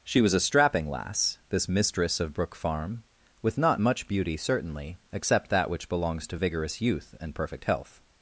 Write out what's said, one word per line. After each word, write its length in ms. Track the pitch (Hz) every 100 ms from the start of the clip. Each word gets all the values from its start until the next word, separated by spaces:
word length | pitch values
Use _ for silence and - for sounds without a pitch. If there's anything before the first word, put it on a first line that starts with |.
She 180 | - 131
was 120 | 107
a 60 | 90
strapping 500 | - 143 147 87 78
lass, 480 | 67 50 - - - _
this 180 | 95 -
mistress 520 | 95 104 - 85 -
of 140 | 80
Brook 220 | 73 85
Farm, 480 | - 82 78 82 117 - _ _ _
with 160 | 110 139
not 240 | 160 120
much 280 | 113 127 -
beauty 300 | 98 82 78
certainly, 600 | - 127 80 73 73 87 _
except 380 | 104 - 110 -
that 200 | 98 87
which 180 | 85 -
belongs 380 | 87 85 82 -
to 80 |
vigorous 480 | 85 90 80 78 -
youth 340 | 120 78 - -
and 160 | 80 76
perfect 300 | 78 - -
health. 360 | 92 - - _ _